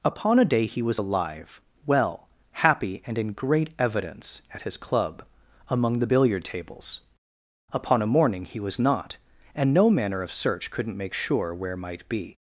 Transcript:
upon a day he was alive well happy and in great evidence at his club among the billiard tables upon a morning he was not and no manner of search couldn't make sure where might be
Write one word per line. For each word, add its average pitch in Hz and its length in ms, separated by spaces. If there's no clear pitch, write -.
upon 220 360
a 247 60
day 117 200
he 117 160
was 117 160
alive 92 640
well 127 440
happy 117 520
and 113 140
in 107 140
great 151 440
evidence 107 640
at - 80
his - 160
club 92 460
among 120 300
the 120 80
billiard 117 400
tables - 560
upon 123 300
a 107 40
morning 113 380
he 107 160
was 98 180
not 120 380
and 139 180
no 202 160
manner 101 320
of 90 100
search - 400
couldn't 107 280
make 98 160
sure 92 400
where 92 220
might 90 320
be 101 280